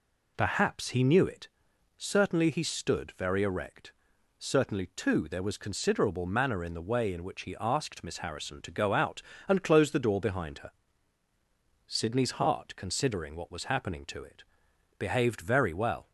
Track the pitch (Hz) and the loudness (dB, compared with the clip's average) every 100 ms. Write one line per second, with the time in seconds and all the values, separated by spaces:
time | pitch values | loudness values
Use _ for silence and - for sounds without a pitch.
0 | _ _ _ - 104 - - - - 123 | _ _ _ 0 0 2 0 0 -2 2
1 | 127 180 127 - - _ _ _ _ _ | 6 6 6 -2 -20 _ _ _ _ _
2 | - 202 196 170 165 175 156 - - 92 | 0 2 4 4 2 2 -4 -4 0 -2
3 | 67 - 92 98 101 90 69 - - _ | -2 -4 0 2 2 0 -6 -14 -20 _
4 | _ _ _ _ - 139 120 101 92 - | _ _ _ _ 0 2 2 -2 -4 -2
5 | - 180 78 90 98 - 107 - - 214 | 0 0 0 -4 -4 -6 -8 -2 -2 2
6 | 127 87 90 107 135 98 85 85 85 120 | 2 0 -2 0 0 -2 -4 -6 -2 0
7 | 110 85 90 - - 90 110 147 - - | 0 -4 -8 -10 -10 -4 -2 -2 -2 -10
8 | 85 - 85 73 - 71 - 82 104 120 | -12 -8 -8 -6 -10 -12 -8 0 2 2
9 | 120 - - - - 196 - 156 151 156 | 0 -4 -16 -16 0 0 6 6 6 2
10 | 117 98 110 92 78 71 - _ _ _ | 2 2 0 -2 -6 -10 -16 _ _ _
11 | _ _ _ _ _ _ _ _ _ - | _ _ _ _ _ _ _ _ _ -2
12 | 113 123 127 - 156 85 - - 92 - | 0 2 0 2 2 2 -4 -10 -6 0
13 | 139 101 76 82 85 87 - 131 - 76 | 0 0 -6 -10 -10 -10 -4 -2 -2 -8
14 | 71 73 65 - - _ _ _ _ _ | -8 -12 -14 -18 -20 _ _ _ _ _
15 | 101 123 120 113 85 131 110 82 113 73 | -2 2 2 0 0 2 2 0 -2 -2
16 | - | -8